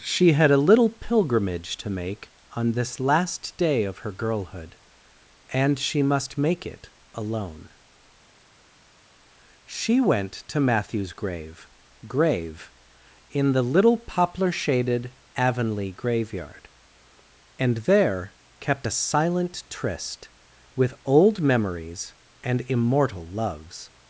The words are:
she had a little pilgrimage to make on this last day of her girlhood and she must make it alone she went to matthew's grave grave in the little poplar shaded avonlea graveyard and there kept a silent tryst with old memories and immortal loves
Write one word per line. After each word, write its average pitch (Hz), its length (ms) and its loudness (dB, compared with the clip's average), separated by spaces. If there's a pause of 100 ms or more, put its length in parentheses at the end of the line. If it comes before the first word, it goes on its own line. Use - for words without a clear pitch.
she - 280 4
had 151 180 6
a 139 80 6
little 214 320 6
pilgrimage 117 880 0
to - 120 -8
make 92 420 -6 (240)
on 117 160 0
this 120 280 -4
last 151 560 -2
day 147 280 0
of 98 160 -4
her 107 120 -8
girlhood 92 640 -6 (760)
and 139 240 2
she 143 240 -2
must 139 380 0
make 170 260 0
it - 240 -12 (240)
alone 104 560 -6 (1900)
she - 360 0
went 113 320 2 (160)
to 151 120 -2
matthew's 107 520 0
grave 82 560 -8 (400)
grave 107 640 -2 (580)
in 139 220 2
the 131 100 2
little 190 340 4
poplar 180 540 -2
shaded 123 640 -2 (240)
avonlea 113 560 0
graveyard 107 760 -4 (920)
and 123 180 2
there 113 560 2 (240)
kept 131 300 -2
a 113 40 -2
silent 175 760 -2
tryst - 640 -8 (460)
with 127 180 0 (100)
old 175 380 6
memories 92 720 -2 (280)
and 123 200 -2
immortal 120 680 0
loves 87 640 -8 (200)